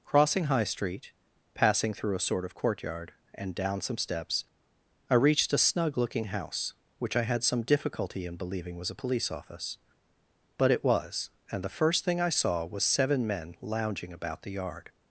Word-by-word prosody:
Crossing 150 +5 +4
High 130 -6 +2
Street, 95 -1 -4 0.4
passing 110 -1 +4
through 100 -1 -2
a 90 - +2
sort 90 - -1
of 90 0 -8
courtyard, 85 +1 -3 0.2
and 95 -3 -7
down 95 +1 -2
some - - -3
steps, 80 -1 -1 0.7
I - - +3
reached 145 +5 +5
a - - +5
snug 165 -3 +4
looking 120 -2 0
house, 100 - -3 0.2
which - - -3
I 120 - +3
had 120 0 0
some 120 -2 +3
difficulty 120 -8 0
in 85 -1 -7
believing 90 -1 -6
was 90 +1 -4
a - - -11
police 125 -2 -1
office. 75 - -7 0.8
But - - +5
it - - +2
was, - - +1 0.2
and 100 - -5
the 95 - -6
first 160 +2 +4
thing 175 -2 +1
I 175 0 +2
saw 85 - +2
was 100 +4 -3
seven 135 -2 +4
men 90 -6 -4
lounging 110 -5 -3
about 85 -2 -7
the 100 - -9
yard. 95 -3 -7
105 Hz, 185 wpm, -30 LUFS, 90-130 Hz, 0.8 s, reached